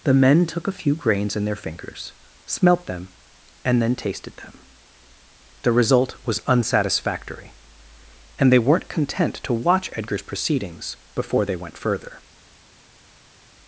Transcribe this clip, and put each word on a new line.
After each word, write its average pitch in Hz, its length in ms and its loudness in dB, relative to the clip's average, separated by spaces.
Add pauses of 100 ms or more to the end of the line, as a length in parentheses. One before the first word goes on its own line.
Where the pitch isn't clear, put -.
The 139 100 2
men 135 320 6
took - 220 -6
a 190 40 -2
few 147 240 -2
grains 104 400 0
in 104 100 -2
their 104 100 -2
fingers, - 580 -12 (320)
smelt 175 420 2
them, 90 240 -10 (540)
and 123 180 4
then 117 120 2
tasted - 420 -6
them. - 220 -20 (1040)
The 120 100 4
result 123 420 4 (100)
was 113 220 -2
unsatisfactory, - 1080 0 (840)
and 131 140 6
they 127 60 8
weren't 131 280 2
content 147 560 -2
to - 100 -2
watch 170 440 0
Edgar's 107 260 -6
proceedings 95 720 -6 (180)
before 117 300 0
they 95 120 -2
went 82 200 -12
further. - 440 -6 (1500)